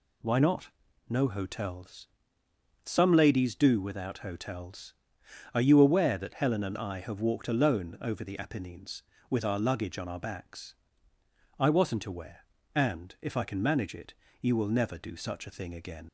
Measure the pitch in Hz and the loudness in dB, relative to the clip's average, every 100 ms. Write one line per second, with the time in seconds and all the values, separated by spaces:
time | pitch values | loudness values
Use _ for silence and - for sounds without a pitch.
0 | _ _ 113 123 151 185 - _ _ _ | _ _ 0 4 4 2 -8 _ _ _
1 | _ 120 135 101 95 - 98 90 85 - | _ 0 0 -2 -6 -4 -6 -6 -16 -20
2 | - _ _ _ _ _ _ _ - - | -20 _ _ _ _ _ _ _ -4 2
3 | 185 165 151 131 127 - 143 113 98 95 | 6 8 8 6 0 4 4 4 0 -6
4 | 92 - 98 87 - 90 90 - - _ | -8 -8 -10 -8 -10 -10 -12 -16 -20 _
5 | _ _ - - - 120 131 147 143 175 | _ _ -20 -20 -4 0 8 8 8 6
6 | 160 95 92 - 135 107 98 98 107 95 | 2 0 -6 -2 0 0 -2 -4 -6 -6
7 | 120 101 113 110 - 117 151 113 85 - | -6 -2 -2 -2 -2 2 2 2 -4 -8
8 | 120 107 - 98 - 104 92 87 95 - | -6 -6 -8 -10 -10 -10 -10 -12 -14 -16
9 | _ _ _ 123 107 101 113 127 98 - | _ _ _ -2 0 0 0 0 -4 -6
10 | 90 87 113 95 - - - _ _ _ | -8 -8 -8 -10 -14 -20 -20 _ _ _
11 | _ _ _ _ _ - 139 160 175 107 | _ _ _ _ _ 0 2 4 2 -2
12 | 104 87 85 - _ _ _ 151 131 82 | -6 -10 -12 -16 _ _ _ 0 0 -2
13 | 92 - 151 127 - 98 120 151 95 90 | -12 -10 -6 -4 -4 -2 0 0 -2 -8
14 | - _ _ _ 123 117 104 117 117 87 | -16 _ _ _ 0 0 2 0 0 -4
15 | 104 87 - - - - 90 85 87 80 | -10 -10 -8 -8 -10 -10 -10 -10 -12 -12
16 | 82 | -14